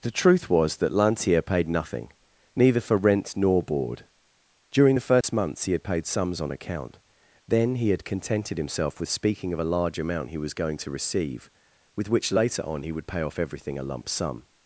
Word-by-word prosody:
The 120 - -4
truth 180 +7 +5
was 80 -1 +3
that - - 0
Lantier 105 -5 +3
paid 85 -4 0
nothing, 85 -1 -4 0.4
neither 125 0 +6
for 110 -2 +2
rent 100 0 +3
nor 95 -2 +4
board. 65 -7 -4 0.7
During 135 -1 +7
the 130 -1 -1
first 125 -2 +4
months 105 -3 -1
he 95 - -1
had 85 - -1
paid 85 -5 -3
sums 90 -4 -2
on 75 -3 -4
account, 70 - -9 0.5
then 115 +2 +3
he 115 -3 0
had 95 -2 0
contented 105 0 -3
himself 75 -3 -3
with - - -4
speaking 100 -4 -1
of - - -8
a 85 +1 -1
large 85 -2 -1
amount 80 -1 -4
he 80 -2 -6
was 75 - -5
going 80 -3 -3
to - - -7
receive, 70 -2 -3 0.5
with 105 +1 -5
which 115 - +2
later 115 +1 +2
on 75 -3 -6
he 80 - -6
would 80 - -8
pay 90 -5 -4
off 75 - -6
everything 70 -1 -5
a - - -8
lump 65 -2 -8
sum. - - -3
90 Hz, 205 wpm, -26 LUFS, 80-110 Hz, 0.7 s, During